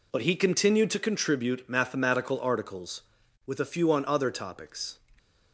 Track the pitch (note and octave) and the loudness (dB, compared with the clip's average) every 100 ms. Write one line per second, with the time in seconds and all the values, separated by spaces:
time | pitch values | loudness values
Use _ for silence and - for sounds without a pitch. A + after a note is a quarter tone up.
0 | _ C3 D3 F#3 F#3+ F3 G3+ G#3+ A3 G#3 | _ 0 0 2 2 4 4 4 2 0
1 | A3 G3+ - C#3 A#2+ B2+ - B2+ B2+ C3+ | -2 -2 0 0 0 -4 -2 0 0 0
2 | B2+ B2+ B2 C3 B2 A2+ G2+ F#2+ F2 - | 2 0 0 -4 0 -2 -4 -10 -10 -14
3 | _ _ _ _ - C3 C3+ F3 E3 D3 | _ _ _ _ -10 -6 -4 2 2 2
4 | C#3+ C#3+ B2+ - G2 E2+ D#2 - - - | 2 0 0 -4 -10 -12 -16 -12 -12 -14
5 | _ - _ _ _ | _ -20 _ _ _